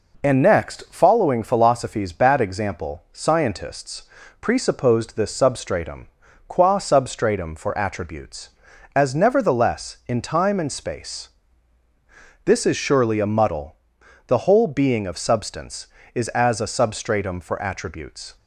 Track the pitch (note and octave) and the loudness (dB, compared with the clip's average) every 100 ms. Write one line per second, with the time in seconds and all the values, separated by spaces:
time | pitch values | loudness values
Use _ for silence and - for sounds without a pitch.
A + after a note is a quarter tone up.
0 | _ - C#3+ C3+ F3 F3 - - - - | _ -4 0 4 6 4 0 -16 -18 2
1 | E3+ A#3 E3+ A#2+ G2+ A#2 A2+ A#2+ A2+ A2 | 4 4 2 0 0 4 4 4 -4 -6
2 | F#2+ - B2+ C#3 G#2 F#2 G#2 F#2 D2+ D2 | -6 2 2 4 0 -2 -6 -6 -10 -10
3 | _ - - E3 C3+ F2 C#2+ - - - | _ -6 0 2 0 -4 -12 -14 -16 -18
4 | - - - _ - B3 - - B2+ A2+ | -18 -20 -20 _ -2 0 0 2 2 2
5 | A2 - G2+ - C3 B2 - F2+ D#2 C#2 | 0 -4 -4 2 0 0 -6 -6 -6 -14
6 | A#1 _ _ _ _ - F3+ G3 - C#3+ | -20 _ _ _ _ 2 4 2 2 2
7 | B2+ - A2+ G2+ E2 D#2+ G#2 - G2 - | 2 -2 -2 0 -4 -6 -6 -2 -4 -4
8 | E2+ D2+ B1+ - - _ _ - - C3+ | -10 -12 -14 -18 -20 _ _ -20 -4 0
9 | C#3+ C#3 A3 C#4 G3 A#2+ A2 D#2 - - | 0 2 2 2 0 2 0 0 -12 -16
10 | - A#2+ - D#3+ G3 G3+ D3 - - D2 | -6 -6 -2 0 0 -2 -4 -8 -10 -10
11 | - - - _ _ _ _ _ _ _ | -12 -16 -16 _ _ _ _ _ _ _
12 | _ - - _ - A#3+ G3 C#3 - C#3 | _ -20 -20 _ 0 2 2 -2 2 2
13 | A2+ G#2+ G2+ G#2+ G#2+ D#2+ C#2+ _ _ _ | 2 0 0 2 0 0 -10 _ _ _
14 | _ _ _ A#2+ - G#3 A3 C#3+ C#3 A2+ | _ _ _ 0 4 4 4 0 2 2
15 | G2 E2+ - A2+ - E2 B1+ - - _ | -2 -6 0 0 -2 -12 -14 -16 -18 _
16 | - B2 A2+ A#2+ B2 A2+ G#2+ - A#2 - | -10 -6 -4 0 0 0 -4 0 -2 -2
17 | - G#2 G2 F2+ - G2 G2+ F2+ - D#2 | -4 -2 -2 -8 -8 -6 -6 -8 -10 -12
18 | C2+ - - - | -16 -16 -18 -20